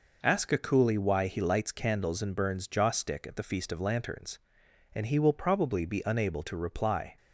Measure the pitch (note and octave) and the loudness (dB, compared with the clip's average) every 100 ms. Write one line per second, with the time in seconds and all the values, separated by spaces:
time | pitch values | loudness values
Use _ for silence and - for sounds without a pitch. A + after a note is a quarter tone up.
0 | _ _ B2 F#3+ - D3 - C3+ A#2+ G#2+ | _ _ 0 2 0 -2 4 4 6 4
1 | G2 F#2+ F#2+ G#2+ F2 G2+ - - A2+ G#2+ | 2 2 0 0 2 2 0 -2 -2 0
2 | F2 E2+ G2+ F#2 G2 F#2 F#2+ - A2 - | 0 -2 -2 0 -2 -2 -4 0 2 0
3 | - D2 - - - F#2+ - E2 G2 A#2 | -4 -6 -8 -10 -4 -4 -4 -4 -2 -2
4 | - - - - _ _ _ _ _ A2 | -4 -10 -10 -14 _ _ _ _ _ -6
5 | A2 D3 D3+ D3 F3+ G3 D3 G2 E2+ G2 | 0 4 4 4 0 0 2 0 -2 -2
6 | G#2 A2+ G2+ D#2 - F2 E2+ - A2 F#2 | 0 0 0 -2 -6 -4 -4 -2 0 0
7 | C#2+ - _ | -4 -14 _